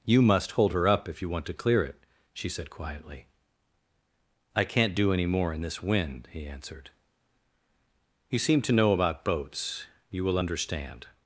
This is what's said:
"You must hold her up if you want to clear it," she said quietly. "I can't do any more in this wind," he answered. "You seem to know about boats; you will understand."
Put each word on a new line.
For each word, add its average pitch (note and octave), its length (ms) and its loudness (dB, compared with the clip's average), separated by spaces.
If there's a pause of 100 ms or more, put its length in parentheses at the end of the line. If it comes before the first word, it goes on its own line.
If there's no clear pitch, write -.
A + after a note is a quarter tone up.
"You A#2+ 180 6
must G2+ 300 4
hold G2+ 220 2
her F2+ 140 2
up G2+ 200 2
if E2 160 -10
you F2+ 80 -6
want E2+ 180 -4
to E2+ 60 -8
clear A#2 300 0
it," C#2 220 -10 (280)
she - 160 -8
said D#2 200 -8
quietly. D2 580 -12 (1300)
"I G#2 100 2
can't A2 300 0
do G2 180 2
any F2+ 120 2
more F2+ 280 0
in D#2+ 80 -6
this E2 220 -8
wind," E2+ 480 -2
he D2 160 -10
answered. C#2 440 -14 (1400)
"You A#2+ 100 -2
seem D3+ 240 2
to C3 100 0
know A2 200 6
about F2 320 0
boats; - 600 -6 (220)
you F#2 140 -6
will F#2 160 0
understand." D#2 720 -6 (180)